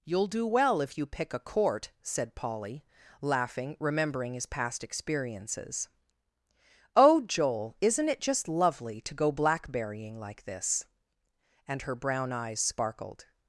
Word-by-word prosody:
"You'll 185 +5 +1
do 225 +3 -1
well 245 - +4
if 140 +2 -5
you 150 - -2
pick 155 +3 -7
a 125 - -3
court," 205 - 0
said - - -4
Polly, 110 +5 -7 0.4
laughing, 135 0 -1
remembering 145 -5 -1
his 125 0 -4
past 120 -1 -4
experiences. 115 -5 -4 1.1
"Oh, 295 +7 +11
Joel, 125 - -1
isn't 235 +10 +4
it 285 - -1
just 275 -4 +1
lovely 160 -10 +1
to - - -8
go 150 0 +2
blackberrying 120 -8 -1
like 105 -1 -12
this!" 95 -2 -1 0.8
and 135 -1 -5
her 130 - -4
brown 130 +1 -2
eyes 115 -3 -5
sparkled. 110 +1 -2
140 Hz, 140 wpm, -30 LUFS, 115-165 Hz, 1.1 s, Oh